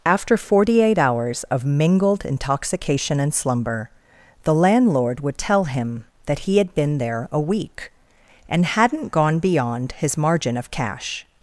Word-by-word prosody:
After 190 +7 +3
forty 215 +2 +3
eight 220 -1 +3
hours 120 -2 +1
of 125 - -3
mingled 180 +8 +2
intoxication 140 +2 -2
and 145 +2 -1
slumber, 120 -4 -2 0.5
the 155 - +2
landlord 175 - +3
would 145 -2 -5
tell 200 -2 +1
him 120 -5 -5 0.2
that 145 -1 -2
he 195 +1 +2
had 195 -2 0
been 150 -3 0
there 115 -1 -4
a 150 - +1
week, 185 +3 -5 0.6
and 175 +1 +2
hadn't 235 - +1
gone 155 0 +2
beyond 130 -9 -1
his 155 -2 -2
margin 155 -6 0
of 120 - -8
cash. - - -6
150 Hz, 150 wpm, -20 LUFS, 130-195 Hz, 0.6 s, After